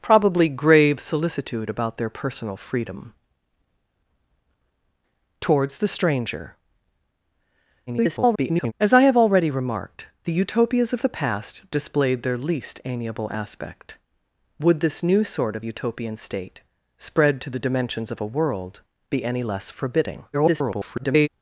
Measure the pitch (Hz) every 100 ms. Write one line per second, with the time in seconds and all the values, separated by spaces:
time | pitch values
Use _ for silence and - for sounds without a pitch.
0 | - 220 202 175 165 127 151 156 147 143
1 | - 151 165 - - 117 107 107 113 -
2 | 117 - 135 - 110 98 - 123 110 95
3 | 120 _ _ _ _ _ _ _ _ _
4 | _ _ _ _ _ _ _ _ _ _
5 | _ _ _ _ - 147 139 - 208 -
6 | 175 135 113 80 - _ _ _ _ _
7 | _ _ _ _ _ _ _ _ - 120
8 | 233 - 247 208 135 165 113 - 208 254
9 | 269 240 226 190 165 135 127 110 90 -
10 | - _ - 165 190 233 233 247 233 233
11 | 254 - 135 104 - - _ 147 - 143
12 | 131 127 127 123 147 156 - - 131 123
13 | 113 113 107 107 104 - - - - -
14 | _ _ _ _ _ _ 160 170 165 -
15 | 175 202 208 - 113 107 113 110 123 -
16 | 113 110 - 98 92 - _ _ _ _
17 | - - 147 135 135 123 127 131 123 -
18 | 110 117 107 131 156 101 92 - _ _
19 | _ 135 120 123 120 98 - - 135 160
20 | 143 - - 143 160 160 131 101 - -
21 | 139 147 151 _